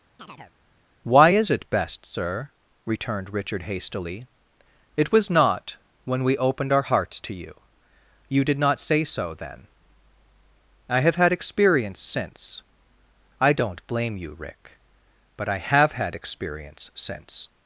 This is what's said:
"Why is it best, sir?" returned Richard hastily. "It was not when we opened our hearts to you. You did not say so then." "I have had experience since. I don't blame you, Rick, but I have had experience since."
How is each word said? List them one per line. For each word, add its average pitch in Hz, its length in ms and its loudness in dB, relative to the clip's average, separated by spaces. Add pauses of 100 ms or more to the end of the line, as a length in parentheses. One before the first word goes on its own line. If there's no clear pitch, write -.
(1040)
"Why 139 280 8
is 208 200 2
it 113 220 -2
best, - 340 -2
sir?" 101 440 -6 (360)
returned 104 480 -4
Richard 98 300 -4
hastily. 95 640 -8 (680)
"It 151 160 2
was 220 180 4
not 131 480 2 (260)
when 127 200 -2
we 127 140 2
opened 131 340 0
our 139 120 4
hearts 98 380 0
to - 120 -8
you. 85 260 -12 (680)
You 135 160 2
did 143 160 0
not 143 200 2
say 156 240 0
so 85 300 -4
then." 67 340 -14 (1200)
"I 123 120 0
have 160 160 2
had 175 160 4
experience 165 680 2
since. - 600 -2 (800)
I 139 120 6
don't 113 360 -2
blame 117 280 -4
you, 80 180 -8
Rick, - 460 -16 (580)
but 104 120 -4
I 98 80 -2
have 147 360 2
had 90 200 -6
experience 76 800 -8
since." - 540 -4 (180)